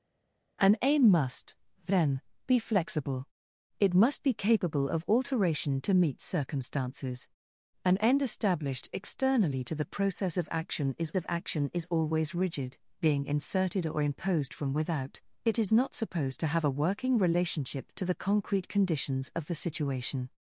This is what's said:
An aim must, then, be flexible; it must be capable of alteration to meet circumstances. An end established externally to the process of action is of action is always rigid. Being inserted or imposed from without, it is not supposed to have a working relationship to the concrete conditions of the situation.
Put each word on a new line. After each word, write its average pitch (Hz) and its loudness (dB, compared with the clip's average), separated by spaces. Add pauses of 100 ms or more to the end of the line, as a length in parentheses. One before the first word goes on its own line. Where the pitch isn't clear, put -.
(600)
An 196 6
aim 277 6
must, 147 0 (300)
then, 156 2 (260)
be 254 2
flexible; 143 -2 (540)
it 190 4
must 220 4
be 262 2
capable 170 0
of 165 -2
alteration 185 0
to 196 0
meet 175 2
circumstances. 131 -4 (560)
An 185 4
end 269 2
established 156 -2
externally 196 0
to 147 -4
the 147 -2
process 196 0
of 175 -2
action 160 -2
is 165 -2
of 180 -2
action 170 -2
is 175 -4
always 160 0
rigid. 165 -4 (240)
Being 143 2
inserted 175 0
or 156 0
imposed 147 0
from 139 -4
without, 151 -4 (220)
it 220 0
is 208 2
not 240 2
supposed 143 -2
to 165 0
have 156 0
a 139 0
working 202 0
relationship 170 0
to - -6
the 170 0
concrete 202 -2
conditions 151 0
of 147 -4
the 170 -4
situation. 131 -4 (180)